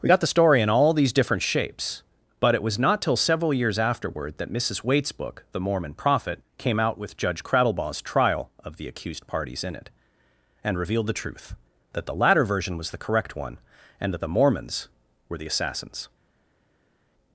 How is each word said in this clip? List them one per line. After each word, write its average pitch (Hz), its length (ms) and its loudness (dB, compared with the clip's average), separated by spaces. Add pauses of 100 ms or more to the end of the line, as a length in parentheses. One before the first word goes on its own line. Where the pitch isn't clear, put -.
We - 80 0
got 180 140 6
the 160 60 2
story 156 360 6
in 107 80 4
all 131 240 6
these 143 220 2
different 117 280 2
shapes, - 600 -4 (400)
but 120 120 4
it 101 80 0
was 104 160 -2
not 131 240 0
till - 140 0
several 160 380 0
years 117 240 0
afterward 82 600 -4
that - 140 -6
Missus 107 320 -4
Waite's 135 300 0
book, - 400 -10
"The 95 60 -4
Mormon 92 340 -2
Prophet," 131 480 0 (160)
came 110 200 0
out 113 200 0
with 101 180 -10
Judge 90 260 -2
Cradlebaugh's 90 600 0
trial 98 480 0 (100)
of 78 160 -12
the 73 120 -10
accused - 380 -10
parties 76 380 -6
in 90 100 -8
it - 160 -16 (720)
and 101 160 -2
revealed 104 280 0
the 110 80 -2
truth - 420 -10 (380)
that - 120 -6
the 67 80 -6
latter 135 300 4
version 95 320 -2
was 82 140 -8
the - 140 -12
correct - 320 -2
one 65 220 -8 (400)
and 95 140 -2
that 85 100 -4
the 82 80 -4
Mormons 90 600 0 (420)
were 82 80 -4
the 78 100 -10
assassins. - 600 -6 (1300)